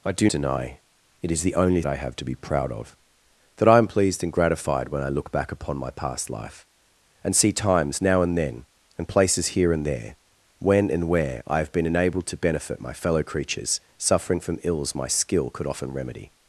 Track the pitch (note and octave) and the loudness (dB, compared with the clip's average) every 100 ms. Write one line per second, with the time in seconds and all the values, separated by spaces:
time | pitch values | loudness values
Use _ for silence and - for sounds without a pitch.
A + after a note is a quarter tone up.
0 | G2 F2+ G#2+ D#2 C#2+ C2 B1+ - _ _ | -4 2 2 2 0 -2 -4 -12 _ _
1 | _ _ E2+ D#2+ F2+ E2+ F#2 F2+ C#2+ C#2 | _ _ -4 0 0 2 4 2 0 -4
2 | C2+ - B1+ C2 - D2 C2+ A1 A#1 _ | -6 -8 -8 -8 -2 -2 -2 -8 -12 _
3 | _ _ _ _ _ - A2 A#2 G#2+ G#2+ | _ _ _ _ _ 4 8 8 6 2
4 | G2 F2+ F2 F2 E2+ E2 - C2+ C2 D2 | 2 0 -2 2 2 2 -2 -4 -2 -4
5 | C2+ C#2+ - D2 C#2+ - - C#2 B1+ - | -2 -4 -2 -4 -4 -8 -6 -6 -6 -6
6 | C#2 B1 - A1+ A1 - _ _ _ _ | -8 -6 -8 -10 -12 -16 _ _ _ _
7 | _ _ - F#2+ G#2+ - G#2 F2+ C#2+ - | _ _ -2 2 2 2 2 2 2 0
8 | F#2+ F#2 F2 E2+ D2 A#1 - _ _ - | 2 4 2 0 -2 -6 -16 _ _ -10
9 | E2+ G2+ F#2+ - E2+ G2 F2 E2 D2 C2+ | 0 2 4 2 -2 2 2 2 -2 -4
10 | A1 - _ _ _ _ F2+ G2 G2+ E2 | -8 -18 _ _ _ _ 4 4 4 0
11 | E2 F2 C#2+ B1 - D#2 D#2+ F2+ E2 F2 | 2 2 0 -4 -2 -2 0 0 2 2
12 | F#2 F2+ F2 - F2 D2+ - - B1 - | 2 0 -6 -2 -2 -2 -4 -10 -10 -4
13 | F2+ D#2+ D2+ D#2 C2+ - - - _ _ | 0 0 0 -6 -4 -6 -4 -6 _ _
14 | - F#2 - F2 - E2 F2 D#2+ C#2+ C#2 | 0 0 2 -4 -2 -4 -2 -2 -4 -6
15 | B1+ - - F#2 B1 - C#2+ C#2 C2 C2+ | -4 -4 0 0 -2 -6 -6 -6 -6 -6
16 | B1+ A1 G#1 _ | -8 -10 -16 _